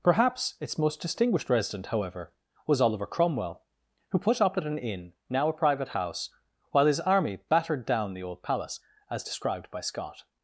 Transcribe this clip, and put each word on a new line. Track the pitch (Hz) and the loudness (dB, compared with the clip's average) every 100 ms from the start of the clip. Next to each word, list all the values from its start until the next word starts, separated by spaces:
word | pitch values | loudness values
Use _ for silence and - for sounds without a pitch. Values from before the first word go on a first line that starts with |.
Perhaps | 180 175 247 - - - | 4 4 2 0 -8 -6
its | 147 - | -8 0
most | 151 - | 0 -2
distinguished | 170 - 240 190 - | -8 0 2 2 2
resident, | 120 - 98 92 | 0 0 -6 -4
however, | 113 92 90 85 _ _ _ | -2 -2 -6 -12 _ _ _
was | - 135 | -2 2
Oliver | 120 104 | 2 2
Cromwell, | 101 - 175 135 90 85 _ _ _ _ _ | -6 0 2 2 -4 -8 _ _ _ _ _
who | 185 | 0
put | 208 254 | 0 2
up | 196 185 | 2 2
at | |
an | 151 151 | -4 -4
inn, | 117 95 87 _ _ | -4 -6 -8 _ _
now | 127 151 | 0 0
a | |
private | 156 151 139 135 | 2 2 2 -2
house, | 101 90 - - _ _ _ _ | -4 -4 -6 -10 _ _ _ _
while | 143 | 4
his | 147 147 | 4 4
army | 175 196 135 95 _ | 2 2 2 -4 _
battered | 165 165 143 | 2 2 -4
down | 120 117 104 | 0 0 0
the | 92 | -4
old | 92 90 | -6 -6
palace | - 123 90 - _ _ _ | -4 -4 -4 -10 _ _ _
as | 117 | -8
described | - - 123 98 - | -6 -4 -2 -4 -6
by | 90 | -8
Scott. | - - 78 - _ _ | -8 -8 -10 -12 _ _